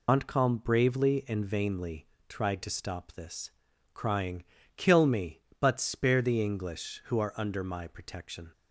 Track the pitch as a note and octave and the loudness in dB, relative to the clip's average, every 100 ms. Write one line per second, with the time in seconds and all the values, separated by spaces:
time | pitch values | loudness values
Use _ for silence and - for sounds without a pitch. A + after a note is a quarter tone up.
0 | - C#3 - C#3 B2+ A#2 - A#2 B2+ B2+ | 4 2 2 2 2 2 2 4 4 4
1 | C#3 C#3 - G#2+ G2 G#2 G2+ F#2 F2 D#2 | 2 2 -2 -4 -2 0 0 -2 -6 -8
2 | _ _ _ - G#2 F#2+ G#2 - - F2+ | _ _ _ -4 -2 -2 -6 -8 -6 -8
3 | - - E2 - - _ _ _ _ - | -10 -16 -14 -14 -14 _ _ _ _ -6
4 | A2+ G2+ F#2 F2+ - _ _ - - E3+ | -2 -2 -2 -6 -12 _ _ -2 6 6
5 | D3+ A2+ E2+ - _ _ C#3 B2+ - - | 6 2 -4 -10 _ _ 2 2 -8 -2
6 | C3 B2+ B2 A#2 G#2 G2+ F2+ E2 - - | 2 2 2 0 0 -2 -6 -8 -12 -14
7 | - A#2 G#2 - G#2 G2 F#2 F2 E2+ - | -4 -2 -2 -4 -4 -4 -6 -6 -10 -14
8 | - F2+ - - E2 _ _ | -14 -14 -14 -14 -14 _ _